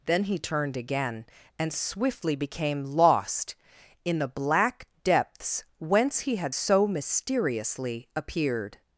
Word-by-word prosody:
Then 175 +4 +2
he 200 -1 -1
turned 150 -4 -2
again 120 -2 -3 0.3
and 160 -1 -2
swiftly 200 - -1
became 145 0 -3
lost 160 +4 +4 0.5
in 170 -2 0
the 140 - 0
black 155 - +1 0.2
depths - - +1 0.2
whence 210 - +3
he 260 -4 -1
had 140 -10 -3
so 195 +8 +4
mysteriously 130 - -2
appeared. 130 - -3
155 Hz, 120 wpm, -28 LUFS, 135-195 Hz, 0.5 s, lost